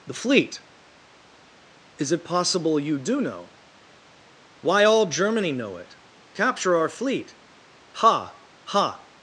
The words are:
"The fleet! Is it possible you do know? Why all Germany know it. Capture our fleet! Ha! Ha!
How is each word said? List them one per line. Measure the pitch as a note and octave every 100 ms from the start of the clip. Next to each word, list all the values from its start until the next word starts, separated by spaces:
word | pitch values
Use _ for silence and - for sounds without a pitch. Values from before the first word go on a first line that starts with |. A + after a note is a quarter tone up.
| -
"The |
fleet! | C3+ A#3 C4+ A#2+ - - - - - - - - - - - - - - -
Is | C#3
it | E3
possible | - F3+ F3 F#3 D#3+ D3+
you | D3 C#3+
do | C3+ C#4
know? | F#3 F2+ F2 - - - - - - - - - - -
Why | D3+ G3
all | G#3+ A3
Germany | G3 D3+ G3+ A3+ F3+
know | C3 G#2+ F2+
it. | F2+ - - - -
Capture | - A#3 - F#3+
our | E3+ D#3
fleet! | - C4 F#3+ - - - - - - -
Ha! | - A3+ D#3+ F2+ - - -
Ha! | - G3+ D#3 - - -